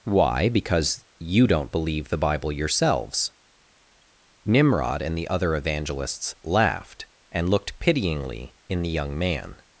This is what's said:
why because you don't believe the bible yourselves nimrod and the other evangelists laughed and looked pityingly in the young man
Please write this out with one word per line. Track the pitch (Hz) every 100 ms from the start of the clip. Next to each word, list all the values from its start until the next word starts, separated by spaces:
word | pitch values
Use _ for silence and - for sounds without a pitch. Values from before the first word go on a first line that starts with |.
why | - 98 71 62 101
because | 113 - 85 78 - _ _
you | 82 98 123
don't | 82 67
believe | 85 80 76 73
the | 80
bible | 78 76 76
yourselves | 73 76 - 160 71 52 - - _ _ _ _ _ _ _ _ _ _ _
nimrod | 101 123 151 92 64 71
and | 76 82
the | 82
other | 90 87
evangelists | 78 73 76 73 69 69 - - -
laughed | - 98 110 90 - - - _ _
and | 87 87
looked | 101 - -
pityingly | - 151 92 76 67 57 64 _ -
in | 92
the | 85
young | 80 71 73
man | 90 80 87 - _ _